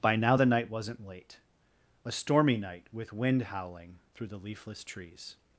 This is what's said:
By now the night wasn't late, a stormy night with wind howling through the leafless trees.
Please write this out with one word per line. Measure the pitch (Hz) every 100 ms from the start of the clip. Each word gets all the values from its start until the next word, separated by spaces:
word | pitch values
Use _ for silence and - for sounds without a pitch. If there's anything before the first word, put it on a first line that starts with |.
By | 110
now | 110 117
the | 131 131
night | 120 110
wasn't | 110 104 - 98
late, | 92 - - _ _ _ _ _ _ 117
a |
stormy | - - 147 151 113
night | 98 87 -
with | 113 113
wind | 107 127 131
howling | 104 98 90 87 87 90 _
through | - 110
the | 101
leafless | 101 104 - 107
trees. | - 98 87 - - - _